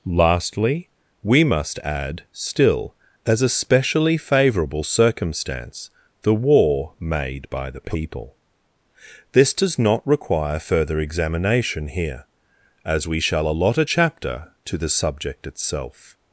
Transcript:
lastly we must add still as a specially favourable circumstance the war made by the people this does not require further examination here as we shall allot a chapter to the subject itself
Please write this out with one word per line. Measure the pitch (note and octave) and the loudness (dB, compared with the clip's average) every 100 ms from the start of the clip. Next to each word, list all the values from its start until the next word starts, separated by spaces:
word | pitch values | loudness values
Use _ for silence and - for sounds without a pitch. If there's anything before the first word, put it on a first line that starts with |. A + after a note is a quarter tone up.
lastly | F#2 E2+ E2 F2 - - A2+ D#3+ - _ _ _ | -2 2 4 2 -2 -2 -2 -2 -8 _ _ _
we | G2+ C3+ | 2 4
must | D#3+ D#2+ C#2+ - | 4 0 -2 -8
add | D2+ C#2+ C#2 E2 _ | -6 -6 -6 -8 _
still | - - - B2+ C2 - _ _ _ | -12 -8 2 2 2 -6 _ _ _
as | - A2+ | -2 2
a | B2+ | 2
specially | - - C3 C3 D#3+ D#3+ E3 | 0 2 2 2 0 0 0
favourable | - C3+ C3+ G2+ D2 D2+ | 0 2 4 2 -2 -4
circumstance | D#2 - A#2 - F2 - - C2 A#1+ - - _ _ _ | -2 4 4 2 -6 -4 -6 -8 -10 -16 -18 _ _ _
the | G#2+ | 0
war | A2 C3 D3 D#2+ C#2 C#2 _ | 2 6 6 6 2 -4 _
made | E2 D#2 C2+ C2+ C2+ | -4 -4 -4 -8 -10
by | C2+ C2+ | -8 -8
the | C2 | -10
people | - E2 D#2 - A#1 _ _ _ _ _ _ _ - - _ | -8 -6 -6 -10 -14 _ _ _ _ _ _ _ -20 -20 _
this | B2+ C3+ | 4 4
does | - F#3+ - | 2 -2 2
not | A2 A2+ | 2 2
require | C3+ D3 - E2 D2+ D2+ | 2 0 2 -2 -2 -6
further | - F2 D#2 D#2 | 0 0 2 -2
examination | D#2 F2 D#2 E2 F#2+ A#2+ A2 D#2+ D2 | -2 -2 -2 -2 0 0 -2 -6 -6
here | F2+ D#2+ B1 - _ _ _ _ _ | -4 -6 -6 -18 _ _ _ _ _
as | - D#2+ E2 | -4 -2 -2
we | D#2+ | -2
shall | - D#2+ D2+ | 0 0 0
allot | D#2+ F#2+ A#2+ | 2 2 2
a | |
chapter | D3+ - E3+ - C2+ B1 - _ | 0 0 0 -2 -8 -8 -12 _
to | - E2+ | -8 -4
the | D#2+ | -2
subject | - D#2+ C#2+ - - | 0 -2 -4 -10 -8
itself | - - - D2+ B1 - - _ _ | -14 -8 -6 -6 -8 -14 -20 _ _